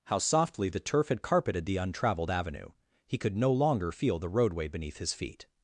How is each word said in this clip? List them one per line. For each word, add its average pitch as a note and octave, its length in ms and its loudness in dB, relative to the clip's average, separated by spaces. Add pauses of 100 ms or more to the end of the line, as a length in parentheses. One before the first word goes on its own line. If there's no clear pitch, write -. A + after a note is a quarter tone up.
How G2+ 120 0
softly D#3+ 520 2
the F2 100 -2
turf - 300 0
had B2 120 0
carpeted F#2+ 460 0
the G2 100 0
untraveled F2+ 540 0
avenue, F2 380 -4 (360)
he - 140 -6
could G2 180 -2
no C3 160 2
longer B2+ 380 2
feel G2+ 280 0
the F2 120 -4
roadway F2 400 2
beneath D#2+ 260 -6
his - 160 -6
feet! - 340 -8 (180)